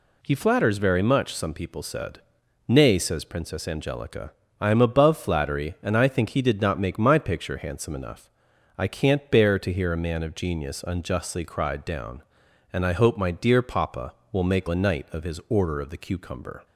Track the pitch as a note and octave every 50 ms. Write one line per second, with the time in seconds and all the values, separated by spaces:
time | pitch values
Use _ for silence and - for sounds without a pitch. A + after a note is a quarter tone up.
0 | _ _ _ _ - - C#3+ - - G#3+ A#3+ B3+ F3 A#2+ G2+ G2+ G#2 F#2+ F2+ F2+
1 | G2 A#2 C#3 B2+ - - - - - D#2+ D2+ - E2+ - - D#2 C#2+ - - -
2 | - - - - _ _ _ _ _ _ _ _ _ - A#2 C#3+ D3+ B2+ G2 F2+
3 | - - F2+ D2 - _ - E2+ D#2+ - - E2 - F2 D#2+ D#2 - D2+ C2 A#1
4 | A1+ - - - G#1 - _ _ _ _ _ _ - G#2 G#2+ A#2 B2 A#2 A#2+ C#3
5 | C#3+ D#3 D#3+ - - - F2 D#2 D2 C#2 C#2+ C#2+ D2 D#2 - _ - G#2 G#2+ A2+
6 | B2+ C3+ - - A2+ - - C#3 B2 B2+ A2 G2 G#2+ G2+ E2 F2 G2 F#2 - -
7 | G#2+ B2+ D3+ - - - F2 D#2 - - C#2 C2 - D2 C#2 - - - D2 C2+
8 | B1+ A1+ A1 - - _ _ _ _ _ _ _ _ _ _ - F#2+ G2 - -
9 | - C#3 C#3 - - _ - A2+ G#2+ G#2 G2+ F#2 - G2 F2+ G2 F#2 F2 E2+ E2
10 | E2+ E2+ E2 E2 D#2+ D#2+ D#2+ - F#2 F2+ F2 D#2+ C#2+ C2+ C#2+ - - F2+ F2+ F2+
11 | E2 - F#2 F2 - - - F2+ D#2+ - - - D#2+ D2 C#2+ D2 - - E2 C#2
12 | A1+ A1 B1+ D2 _ _ _ _ _ _ _ _ _ _ - F#2 F2+ F2+ F2 F2+
13 | A#2 A#2 - G#2 F#2+ F2+ E2+ - - A#2 B2 B2+ B2 - - F#2 D#2+ - - B1
14 | B1 C2 - _ _ _ - F#2+ F2+ F2+ F#2+ F#2+ - E2+ E2+ F2+ F#2+ G#2 E2+ C#2+
15 | - _ - D#2+ D#2 F2+ D2+ D#2 - _ A2+ G#2 F#2 E2 D2+ C#2+ C#2 C2+ - -
16 | - - G2 E2+ - - C#2 B1+ - - - - _ _ _